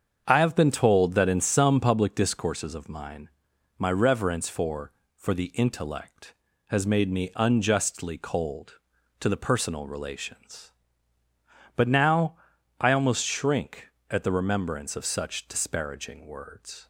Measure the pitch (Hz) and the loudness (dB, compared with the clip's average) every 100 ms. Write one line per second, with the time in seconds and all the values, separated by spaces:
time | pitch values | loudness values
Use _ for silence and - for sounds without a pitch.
0 | _ _ - 139 165 165 151 - 117 98 | _ _ 2 4 4 4 4 4 4 6
1 | 92 95 92 92 - - 139 135 123 110 | 4 4 2 2 2 4 4 4 4 2
2 | 101 - 98 - 87 78 80 78 76 76 | 2 0 -2 -2 -6 -6 -8 -10 -12 -12
3 | 71 73 73 _ _ _ _ _ 92 92 | -12 -14 -20 _ _ _ _ _ 0 4
4 | 123 123 95 85 - - 82 73 73 _ | 4 4 0 -2 -6 -4 -4 -4 -10 _
5 | _ _ - 90 90 - 120 - 76 73 | _ _ -4 -2 -2 0 -2 -2 -8 -8
6 | - _ - _ _ _ _ 107 98 107 | -12 _ -20 _ _ _ _ -2 2 0
7 | 98 92 90 - 113 120 101 104 - - | 2 -2 -4 0 2 2 2 0 0 -6
8 | 85 80 - 87 80 71 76 - _ _ | -10 -8 -6 -4 -4 -8 -16 -20 _ _
9 | _ _ 110 101 - 123 - 78 71 71 | _ _ -2 -2 -2 -2 -2 -8 -8 -8
10 | 71 69 - - _ - - _ _ _ | -10 -10 -12 -14 _ -20 -20 _ _ _
11 | _ _ _ _ _ _ - - 120 139 | _ _ _ _ _ _ -10 -2 2 4
12 | 147 165 160 - _ _ _ _ 123 135 | 4 4 0 -6 _ _ _ _ 2 4
13 | 135 113 - - 139 139 - - - _ | 2 0 -2 -2 0 0 -4 -16 -20 _
14 | _ 104 98 92 95 101 87 73 71 - | _ -4 0 0 0 -2 -2 -6 -8 -8
15 | - - 80 - - - - 85 76 69 | -6 -6 -6 -10 -8 -8 -4 -6 -6 -10
16 | - 71 78 71 73 - - - | -14 -14 -16 -16 -16 -18 -18 -18